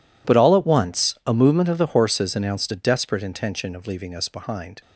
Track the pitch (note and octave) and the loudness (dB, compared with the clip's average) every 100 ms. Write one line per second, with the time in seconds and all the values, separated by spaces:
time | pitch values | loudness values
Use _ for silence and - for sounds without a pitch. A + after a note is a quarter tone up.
0 | _ _ - A#2 C3+ F#3+ D#3+ D3 F2+ - | _ _ 2 6 6 4 4 2 2 -4
1 | - - - A2+ C3 D#3+ F3 E3+ E3 B2 | -6 -4 -2 4 4 4 0 0 0 2
2 | A2 - F#2 G#2 G2+ G2+ - G2 - B2+ | 0 -2 -4 -4 -4 -4 -6 -4 0 -2
3 | - G#2 G2 F2+ A2 F#2 G2 F2+ G#2 F#2 | -2 -6 -6 -8 -8 -6 -8 -10 -10 -10
4 | F#2 F2 - G#2+ - G#2 F2 G#2 _ | -10 -10 -10 -10 -10 -10 -12 -18 _